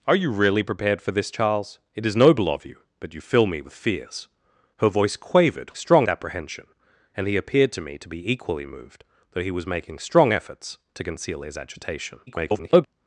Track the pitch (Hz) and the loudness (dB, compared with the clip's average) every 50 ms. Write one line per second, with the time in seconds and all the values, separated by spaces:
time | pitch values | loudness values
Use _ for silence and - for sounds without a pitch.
0 | _ - 160 196 185 147 110 101 101 101 98 107 104 - 107 - 104 104 101 101 | _ 2 2 2 2 -2 2 4 4 4 4 2 0 -2 -6 -2 0 0 0 0
1 | - - 92 101 95 - - - 113 107 107 104 101 - - _ _ _ _ 107 | -2 -2 -2 -2 -2 -2 -4 -2 0 0 0 -2 -4 -8 -16 _ _ _ _ -4
2 | 113 110 98 110 127 156 160 117 95 80 73 71 - 69 - _ _ _ _ _ | -4 -2 4 8 8 8 8 6 2 -2 -2 -4 -8 -14 -20 _ _ _ _ _
3 | - 80 - 80 - - - 123 113 98 82 73 69 69 - - - 120 95 76 | -16 -14 -14 -16 -6 2 2 4 4 2 0 -6 -10 -14 -20 -6 -4 -4 -4 -4
4 | 60 - - - - _ _ _ _ _ _ _ _ _ _ _ 113 107 92 104 | -8 -12 -14 -16 -16 _ _ _ _ _ _ _ _ _ _ _ 0 2 2 2
5 | 101 101 - - - - - 180 175 143 - - - - - - - - 170 156 | 0 0 -2 -8 -10 2 4 4 4 4 0 -4 -14 -14 -14 -16 2 4 6 6
6 | 120 98 87 - - 82 - 90 78 71 - - - _ _ _ _ _ _ _ | 6 4 -2 -4 -6 -8 -8 -8 -10 -10 -14 -16 -16 _ _ _ _ _ _ _
7 | _ _ _ - 95 101 101 95 - - - 139 135 127 - 98 82 73 71 73 | _ _ _ -6 -4 -2 -2 -2 -4 0 2 2 2 2 0 -8 -10 -10 -12 -14
8 | - 85 82 85 87 104 127 123 - - 85 73 69 69 67 65 60 67 _ _ | -14 -12 -12 -10 -4 -6 -6 -4 -4 -6 -6 -6 -6 -12 -14 -16 -18 -20 _ _
9 | _ _ _ _ _ _ _ 90 87 95 90 90 82 92 90 85 - - 80 73 | _ _ _ _ _ _ _ -6 -4 -4 -4 -6 -4 -4 -6 -6 -6 -10 -16 -14
10 | - - - 175 151 117 107 92 - - - _ - - - _ _ _ _ - | -14 2 4 4 6 6 2 -2 -2 -8 -20 _ -16 -16 -16 _ _ _ _ -10
11 | - - 82 82 - - 82 71 71 76 71 73 67 - - - - - 82 - | -8 -8 -8 -8 -8 -10 -8 -8 -10 -12 -12 -12 -14 -14 -16 -12 -10 -10 -8 -8
12 | - - - - _ - - 85 80 78 104 - 82 - - 180 147 _ _ _ | -10 -12 -14 -18 _ -12 -6 -6 -2 -2 -4 -4 0 4 4 4 4 _ _ _
13 | _ | _